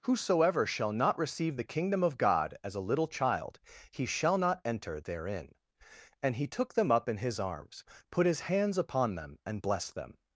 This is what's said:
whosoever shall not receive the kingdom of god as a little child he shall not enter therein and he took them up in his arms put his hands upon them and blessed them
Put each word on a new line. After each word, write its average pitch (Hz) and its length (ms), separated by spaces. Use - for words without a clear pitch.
whosoever 175 600
shall 107 260
not 123 280
receive 156 400
the 120 80
kingdom 185 400
of 147 120
god 85 460
as 98 100
a 101 60
little 127 280
child - 520
he 131 140
shall 170 320
not 180 260
enter 101 380
therein 85 500
and 127 140
he 135 100
took - 300
them 196 160
up 117 180
in 110 80
his 113 220
arms 92 440
put 175 160
his 170 140
hands 196 360
upon 131 380
them 73 300
and 104 160
blessed 98 340
them 64 220